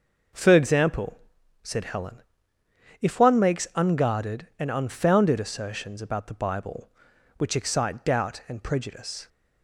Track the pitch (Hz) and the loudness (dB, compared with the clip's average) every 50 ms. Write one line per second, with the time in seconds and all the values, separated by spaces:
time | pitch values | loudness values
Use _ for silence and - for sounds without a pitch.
0 | _ _ _ _ _ _ _ - - 190 180 165 139 - 151 147 151 170 - - | _ _ _ _ _ _ _ 2 6 8 8 8 6 4 2 2 2 0 0 -4
1 | 98 - - _ - _ _ _ _ _ _ _ _ - - 113 98 - - 104 | -8 -8 -12 _ -20 _ _ _ _ _ _ _ _ -8 -8 -8 -8 -6 -10 -8
2 | 90 95 117 - _ _ _ _ _ _ _ _ _ _ _ _ _ _ - _ | -10 -10 -14 -18 _ _ _ _ _ _ _ _ _ _ _ _ _ _ -10 _
3 | - 175 - - 240 254 254 233 202 180 175 165 - - _ 170 170 185 175 143 | -4 -4 4 6 6 6 6 6 4 2 2 0 -6 -6 _ 0 0 0 2 2
4 | 143 117 110 107 110 107 107 - - _ _ _ 151 139 120 135 135 120 - - | 2 0 0 -2 -4 -6 -10 -10 -12 _ _ _ -8 -6 -4 -4 -4 -6 -4 0
5 | - 170 180 208 214 170 127 107 104 - - - 107 101 104 - - 101 104 101 | 2 4 6 6 6 4 2 0 -2 -8 -8 -10 -10 -10 -10 -10 -12 -12 -12 -12
6 | 110 - 110 104 104 - 110 _ 107 95 92 101 98 - - - - _ _ _ | -8 -6 -6 -8 -6 -10 -8 _ -4 -4 -4 -6 -8 -10 -14 -14 -16 _ _ _
7 | _ _ _ _ _ _ _ _ 151 - - 139 - - - 147 120 104 85 - | _ _ _ _ _ _ _ _ -4 -2 -2 -4 -4 -2 -2 -2 -2 -2 -4 -4
8 | _ 160 131 120 104 107 - - - - 123 107 - - 147 135 120 101 - - | _ 0 0 0 0 -4 -8 -14 -14 -12 -12 -12 -6 -4 -4 -4 -4 -8 -14 -14
9 | - - - - - _ _ _ _ _ _ _ | -14 -14 -14 -14 -16 _ _ _ _ _ _ _